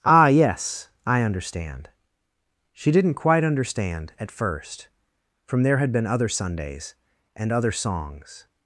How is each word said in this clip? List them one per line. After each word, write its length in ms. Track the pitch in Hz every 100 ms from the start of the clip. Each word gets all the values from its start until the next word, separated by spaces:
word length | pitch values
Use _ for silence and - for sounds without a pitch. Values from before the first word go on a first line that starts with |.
"Ah, 240 | - 165 147
yes, 600 | 143 139 87 - - - _
I 160 | - 123
understand." 680 | 113 92 - 90 80 65 76 _ _ _ _ _ _ _ _
She 180 | _ 147
didn't 220 | 170 185
quite 300 | 143 160 165
understand, 680 | 160 139 123 - 95 82 78 _
at 120 | 104
first; 560 | - 107 76 - - - _ _ _ _ _
from 180 | _ 127
there 140 | 131 139
had 140 | 139
been 160 | 117 113
other 220 | 120 113
Sundays 680 | - 95 82 71 69 - _ _ _ _
and 160 | - 110
other 200 | 117 117
songs. 760 | - 110 87 73 73 - - _ _